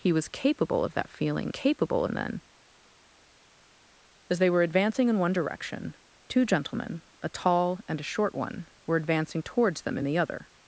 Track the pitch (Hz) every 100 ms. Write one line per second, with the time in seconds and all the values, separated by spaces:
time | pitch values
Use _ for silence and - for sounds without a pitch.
0 | 185 160 - - 277 302 - 85 80 -
1 | - - 151 151 - - 180 - 160 90
2 | 82 - - - _ _ _ _ _ _
3 | _ _ _ _ _ _ _ _ _ _
4 | _ _ _ 175 185 175 170 175 208 -
5 | 247 214 175 185 151 - - - - -
6 | _ _ _ 254 247 160 147 123 - 165
7 | _ _ 170 - 185 175 175 180 - 156
8 | 147 - 208 - - - 170 - - 165
9 | 156 160 160 165 - - 226 160 - -
10 | 139 160 165 - - _